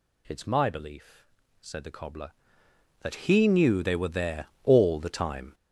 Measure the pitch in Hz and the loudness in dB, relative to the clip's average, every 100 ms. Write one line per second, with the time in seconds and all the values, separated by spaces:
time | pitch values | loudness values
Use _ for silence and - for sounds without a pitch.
0 | _ _ - - - 131 131 78 76 73 | _ _ -14 -12 -4 0 0 -4 -12 -16
1 | - _ _ _ _ _ - 80 76 - | -20 _ _ _ _ _ -14 -14 -14 -14
2 | 78 76 73 _ _ _ _ _ _ _ | -14 -14 -16 _ _ _ _ _ _ _
3 | 80 - - 202 220 185 151 95 87 87 | -12 -8 2 4 6 4 4 2 0 -2
4 | 90 87 87 78 - _ - 131 92 80 | -2 -4 -4 -6 -12 _ 4 6 6 0
5 | 87 - 82 67 65 _ _ | -6 -6 -6 -6 -14 _ _